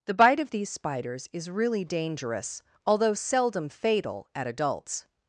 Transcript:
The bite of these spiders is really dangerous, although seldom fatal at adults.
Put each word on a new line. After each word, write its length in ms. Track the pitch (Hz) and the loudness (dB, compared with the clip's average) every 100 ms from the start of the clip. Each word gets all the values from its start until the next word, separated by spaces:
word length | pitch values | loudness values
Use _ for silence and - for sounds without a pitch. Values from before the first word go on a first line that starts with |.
The 100 | - | -4
bite 240 | 190 233 302 | 8 8 8
of 100 | 302 | 0
these 200 | 214 202 | -4 -6
spiders 600 | - 156 131 120 127 - | -6 -6 -4 -6 -8 -10
is 160 | 175 165 | -10 -6
really 380 | 190 233 220 | -2 0 -2
dangerous, 760 | 175 170 160 156 120 110 - - _ _ - | -2 -2 -2 -4 -4 -4 -6 -12 _ _ 0
although 260 | 208 220 | 2 2
seldom 560 | 208 - 262 240 190 151 | 0 0 2 2 -2 -8
fatal 600 | - 220 220 127 101 - | -2 0 0 -2 -10 -10
at 120 | 143 123 | -8 -6
adults. 600 | 120 143 92 - - - _ | -2 -2 -2 -6 -12 -12 _